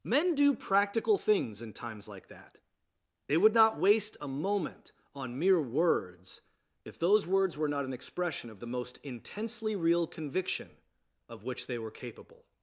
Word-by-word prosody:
Men 310 +9 +2
do 285 -2 +4
practical 205 - +2
things 120 - 0
in 110 -2 -8
times 110 -3 -7
like 100 -3 -12
that: - - -18 0.7
they 150 - +1
would 215 +5 +6
not 220 -1 +5
waste 210 +2 +4
a 145 - -6
moment 175 +6 -3 0.2
on 130 -2 -7
mere 185 0 +4
words 115 - -1 0.4
if - - -11
those 195 +4 +3
words 190 -3 +1
were 155 0 0
not 145 -1 -1
an 130 - -5
expression 155 0 -3
of 110 -3 -14
the 120 +1 -7
most 125 0 -4
intensely 215 - -2
real 170 -2 +2
conviction 170 +4 -3 0.5
of 115 -3 -11
which 125 +1 -4
they 120 -2 -4
were 110 -1 -6
capable. 120 0 -12
160 Hz, 165 wpm, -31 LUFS, 125-205 Hz, 0.7 s, would